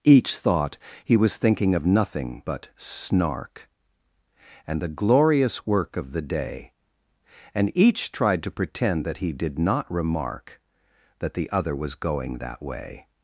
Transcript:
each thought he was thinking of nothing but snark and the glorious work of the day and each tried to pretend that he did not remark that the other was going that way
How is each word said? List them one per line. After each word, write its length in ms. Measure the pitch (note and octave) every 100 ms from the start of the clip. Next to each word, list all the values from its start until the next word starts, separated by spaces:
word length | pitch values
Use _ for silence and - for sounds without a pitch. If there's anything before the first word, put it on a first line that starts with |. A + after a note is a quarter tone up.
each 340 | D3 C#3 A2 -
thought 400 | A2+ E2+ D2 - - -
he 100 | -
was 220 | A2+ G#2+ -
thinking 380 | A#2 G#2+ F#2+
of 100 | F2+
nothing 580 | E2 G2+ G2+ - B1+ B1 -
but 240 | C#2 - _
snark 920 | - - - F#2 E2 C2 - - - _ _ _ _ _ _ _ - - -
and 140 | D#2+
the 60 | E2
glorious 800 | D2+ G#2 C3 D#3 D3 B2+ - -
work 300 | G#2 E2+ -
of 160 | C#2
the 100 | D#2+
day 500 | C#2+ D#2+ B1 C2 - _ _ _ _ _ _ - -
and 180 | G#2 G2+
each 380 | - A3+ - -
tried 300 | - A2 F2+
to 60 | F#2
pretend 540 | - F#2 - A#2 E2+
that 140 | D#2 D#2
he 140 | F2+
did 260 | C#2 D#2+ C#2+
not 320 | F2 C3 -
remark 720 | F2 E2 D#2+ B1+ - - - _ _ _ _ _ _
that 160 | D#2+
the 160 | - D#2+
other 260 | G2 D#2+ C#2+
was 200 | D2 -
going 420 | E2 D2 B1+ B1+
that 240 | B1 A#1+
way 460 | C#2+ B1 G1+ - _ _